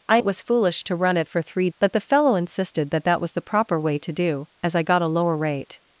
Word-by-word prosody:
I 225 Hz, +2 st, +6 dB
it 235 Hz, -, +2 dB
was 195 Hz, -2 st, +1 dB
foolish 220 Hz, -7 st, +1 dB
to 180 Hz, -, -2 dB
run 185 Hz, 0 st, +2 dB
it 160 Hz, -2 st, -1 dB
for 170 Hz, -, -1 dB
three 180 Hz, +3 st, -2 dB
but 200 Hz, -1 st, +2 dB
the 220 Hz, -, +1 dB
fellow 280 Hz, +1 st, +4 dB
insisted 175 Hz, -4 st, -2 dB
that 160 Hz, -2 st, -1 dB
that 175 Hz, -1 st, +2 dB
was 170 Hz, -1 st, -4 dB
the 175 Hz, -, -4 dB
proper 210 Hz, -6 st, 0 dB
way 155 Hz, -2 st, -1 dB
to 165 Hz, -, -6 dB
do, 155 Hz, -3 st, -2 dB
as 175 Hz, 0 st, -1 dB
I 170 Hz, -, +3 dB
got 180 Hz, +1 st, +3 dB
a 165 Hz, -, 0 dB
lower 170 Hz, 0 st, +1 dB
rate. 150 Hz, -3 st, -5 dB
175 Hz, 270 wpm, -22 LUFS, 160-190 Hz, -, I